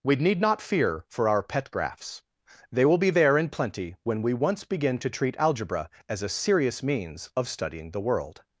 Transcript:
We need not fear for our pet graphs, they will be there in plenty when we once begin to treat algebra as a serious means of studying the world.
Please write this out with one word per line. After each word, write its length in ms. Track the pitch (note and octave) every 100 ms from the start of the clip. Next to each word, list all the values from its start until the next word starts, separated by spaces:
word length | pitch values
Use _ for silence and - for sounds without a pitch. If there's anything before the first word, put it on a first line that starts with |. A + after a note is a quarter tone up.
We 120 | C3
need 260 | C3+ E3 F#3+
not 220 | G#3+ G#3+
fear 420 | - F#3 G#2+ D#2+ -
for 200 | - A2
our 140 | G#2
pet 260 | - C#3+ -
graphs, 540 | G2 C#2+ - - - _ _ _ - _
they 140 | A#2
will 120 | C#3 F3
be 140 | F#3+
there 260 | F3 D3 D3
in 120 | D#3+
plenty 480 | - A#2+ - F2 F2
when 220 | A2+ A2
we 100 | A#2
once 300 | B2 D3+ G3+
begin 340 | - F#3 C#3 B2+
to 140 | C3
treat 260 | - C3 -
algebra 540 | D#3 A#2+ G2 E2+ - - -
as 140 | G#2
a 60 | G2
serious 520 | - - F#3+ C3 -
means 480 | C3+ C3+ E2+ D2+ -
of 120 | - B2+
studying 440 | - D#2+ D#2+ E2
the 100 | G2+
world. 400 | G#2+ G#2+ D2 - _ _